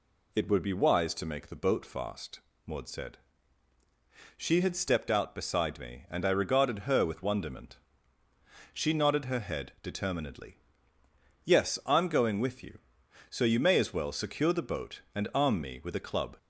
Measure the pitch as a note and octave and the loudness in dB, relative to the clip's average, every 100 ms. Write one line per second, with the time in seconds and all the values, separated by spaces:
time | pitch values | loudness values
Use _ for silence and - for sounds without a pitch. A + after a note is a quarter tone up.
0 | _ _ _ - F#2+ G2 G2 F#2 D3+ G2 | _ _ _ -4 2 2 2 2 4 4
1 | E2+ - E2 D2 - - F#2+ - - - | 2 -4 -6 -6 -8 -2 0 0 -4 -8
2 | A#1 - - - _ _ - D2 B1+ - | -8 -10 -16 -18 _ _ -10 -8 -8 -10
3 | B1+ - _ _ _ _ _ _ _ _ | -10 -12 _ _ _ _ _ _ _ _
4 | _ - - - - E3+ F#3 F3+ - A#2+ | _ -20 -20 -12 2 2 2 -2 2 2
5 | - G#2 - - - F2+ D#2+ D2+ B1 B1 | 4 0 0 -6 -2 0 0 -4 -12 -14
6 | - F2+ F#2+ F#2+ G2 C3 C3+ G#2 G2 C3 | -8 -2 2 2 2 2 2 -2 0 2
7 | E2+ D#2+ G2 G#2 D#2+ A#1 A#1 - _ _ | 2 0 -2 -2 -2 -10 -14 -20 _ _
8 | _ _ _ _ _ - - - D3+ D#3+ | _ _ _ _ _ -20 -16 -4 -2 4
9 | D3 D3 B2+ B2 G#2 D2+ C2+ _ F#2 - | 4 2 0 -4 -2 -4 -4 _ -10 -4
10 | G2 F2 D2 - - - _ _ _ _ | -2 -2 -6 -10 -16 -18 _ _ _ _
11 | _ _ _ _ - E3 - - - D3+ | _ _ _ _ 4 4 4 -6 0 2
12 | F3+ C#3 A#2 G2+ B2+ - - - _ _ | 4 2 2 0 -2 -6 -18 -18 _ _
13 | _ - - - A#2+ A#2 E3 F3 G#2 F2 | _ -20 -14 0 4 4 4 4 2 -2
14 | D2 - G#2 - D#3 F3 A#2 D2 A1+ - | -2 -4 -8 0 0 0 -2 -6 -6 -14
15 | _ G2+ G#2 C3+ C#3+ G2 C2+ B1+ E2 F#2+ | _ -4 -2 2 2 2 -2 -8 -6 -6
16 | - F#2 B1 B1 | -2 -2 -2 -6